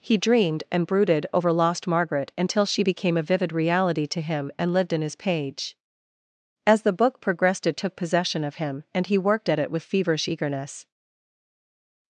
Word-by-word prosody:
He 225 - +3
dreamed 205 -7 +2
and 175 -1 0
brooded 190 -5 +2
over 175 -1 +2
lost 170 +1 +1
Margaret 165 -5 -1
until 185 +4 +1
she 205 - +1
became 185 -3 +1
a - - +2
vivid 180 +1 0
reality 165 -1 +1
to 170 +3 -4
him 150 -3 -4
and 175 0 -1
lived 185 -2 +1
in 160 - 0
his 150 -1 -4
page. 150 -6 -4 0.9
As 215 0 +6
the 210 -3 +3
book 245 +7 +2
progressed 185 -1 +1
it 165 -3 +1
took 190 -2 -5
possession 175 -3 0
of 145 - -7
him 145 -3 -6
and 185 -1 0
he 200 +1 +2
worked 205 0 +1
at 155 -1 +2
it - - -1
with 165 0 -4
feverish 175 -5 0
eagerness. 145 -4 -5
175 Hz, 185 wpm, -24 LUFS, 155-190 Hz, 0.9 s, As